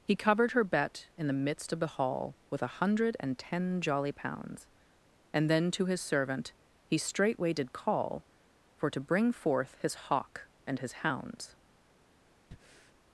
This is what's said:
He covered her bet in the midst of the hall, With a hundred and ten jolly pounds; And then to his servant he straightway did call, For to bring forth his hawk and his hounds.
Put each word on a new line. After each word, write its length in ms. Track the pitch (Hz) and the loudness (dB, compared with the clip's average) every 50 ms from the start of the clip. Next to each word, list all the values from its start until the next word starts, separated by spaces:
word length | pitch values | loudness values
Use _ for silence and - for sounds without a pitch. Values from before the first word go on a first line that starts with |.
| _ | _
He 120 | - 202 | 2 2
covered 360 | - - 214 214 208 240 233 | 4 4 4 6 6 4 4
her 120 | - 254 220 | 4 2 2
bet 460 | 175 - 147 143 - - - - - _ | 4 2 2 2 0 -4 -12 -18 -16 _
in 100 | - 156 | -4 -2
the 60 | 143 135 | 0 0
midst 380 | 135 139 143 156 - - - 170 | 2 0 0 -2 -2 -4 -6 -2
of 60 | 165 | -2
the 160 | 165 156 - | -2 -4 0
hall, 400 | - 135 127 135 135 - - - _ _ _ | 0 0 0 0 -2 -4 -6 -8 _ _ _
With 140 | - 139 - | -4 -4 -4
a 180 | 120 - - | -4 0 0
hundred 340 | 175 196 214 214 226 226 226 - | 2 2 4 2 2 0 0 -2
and 180 | - 135 131 | -4 -4 -4
ten 440 | - - - 175 175 180 185 185 180 | -4 -6 -4 -2 -2 0 0 -2 0
jolly 300 | 165 165 139 143 139 143 | 0 0 0 0 0 -2
pounds; 580 | 143 - - - - - - - - - - - _ _ _ _ _ _ _ _ _ _ _ _ - | -4 -4 -6 -6 -6 -6 -10 -12 -12 -14 -16 -20 _ _ _ _ _ _ _ _ _ _ _ _ 0
And 160 | 151 156 151 | 0 4 4
then 200 | 160 160 170 180 | 4 4 4 2
to 140 | 175 - 190 | 0 0 0
his 160 | 180 185 175 | 0 0 -2
servant 520 | - - 156 143 135 135 135 131 - - - _ _ _ _ _ _ | -2 0 0 0 2 0 -2 -4 -6 -10 -14 _ _ _ _ _ _
he 120 | _ 165 | _ 0
straightway 560 | 156 - - - - 196 214 233 - 180 165 170 | 0 0 -2 0 2 2 2 2 2 0 0 0
did 200 | 151 135 127 - | 0 -2 -4 -6
call, 520 | - - 214 196 143 - - - - - _ _ _ _ _ _ _ _ _ _ | -4 -2 0 0 2 0 -2 -4 -8 -10 _ _ _ _ _ _ _ _ _ _
For 140 | _ - 147 | _ -4 -2
to 100 | - 139 | -2 -4
bring 320 | 135 - 165 196 226 240 | -2 2 2 4 4 2
forth 460 | 233 - - 160 135 127 131 - - - | 2 2 0 2 2 2 0 -2 -6 -4
his 280 | - 156 - - - - | -4 -4 -4 -4 0 0
hawk 400 | 147 131 - - _ - - - _ _ _ | 0 0 0 -4 _ -16 -16 -16 _ _ _
and 140 | - 135 127 | -6 -4 -4
his 140 | 131 120 - | -4 -8 -8
hounds. 640 | - - 151 135 123 - - - - - - - _ _ _ _ _ _ _ _ _ _ _ _ _ _ _ _ _ _ _ - - - - - - - - _ _ _ _ | -2 0 0 0 0 -6 -10 -12 -12 -14 -16 -16 _ _ _ _ _ _ _ _ _ _ _ _ _ _ _ _ _ _ _ -20 -20 -20 -20 -20 -20 -20 -20 _ _ _ _